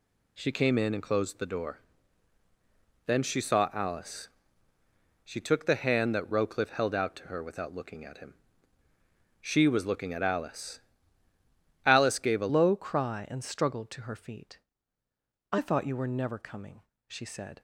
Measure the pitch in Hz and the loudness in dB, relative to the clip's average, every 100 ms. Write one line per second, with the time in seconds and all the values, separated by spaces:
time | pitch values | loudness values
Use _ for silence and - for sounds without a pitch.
0 | _ _ _ - 135 - 135 120 107 107 | _ _ _ -6 -6 2 2 4 2 -2
1 | - 101 98 - 95 90 80 - _ _ | 0 0 0 -6 -6 -4 -6 -10 _ _
2 | _ _ _ _ _ _ _ _ _ _ | _ _ _ _ _ _ _ _ _ _
3 | - 123 131 135 - 107 104 107 95 82 | 0 0 2 -4 2 2 2 -2 -4 -6
4 | - - - _ _ _ _ _ _ _ | -10 -14 -16 _ _ _ _ _ _ _
5 | _ _ - - - 156 - 139 131 117 | _ _ -10 -10 0 2 2 2 4 4
6 | 117 107 87 107 110 - 107 - 110 98 | 4 0 0 0 2 0 -2 0 0 0
7 | 95 - - 90 80 87 80 90 - 80 | -2 -6 -10 -8 -8 -8 -8 -8 -10 -14
8 | 73 73 73 - _ _ _ _ _ _ | -14 -16 -18 -20 _ _ _ _ _ _
9 | _ _ _ _ - 151 151 117 92 95 | _ _ _ _ 0 4 6 4 0 -4
10 | 92 85 95 90 78 - - - _ _ | -4 0 0 0 -4 -12 -14 -16 _ _
11 | _ _ _ _ _ _ _ _ 139 131 | _ _ _ _ _ _ _ _ 6 8
12 | 135 - 123 110 98 151 175 202 - 151 | 8 2 0 2 2 4 4 2 -2 -2
13 | 127 110 - 131 - - 147 123 110 - | -2 -6 -8 -8 -8 -2 -2 -2 -10 -12
14 | 117 110 - 107 - - _ _ _ _ | -10 -10 -10 -14 -16 -20 _ _ _ _
15 | _ _ _ _ _ 202 - 147 139 127 | _ _ _ _ _ -4 0 0 0 -2
16 | 127 123 127 113 - 104 98 101 _ _ | -2 -2 -4 -6 -10 -14 -14 -18 _ _
17 | _ - 117 - 98 - | _ -14 -12 -10 -12 -12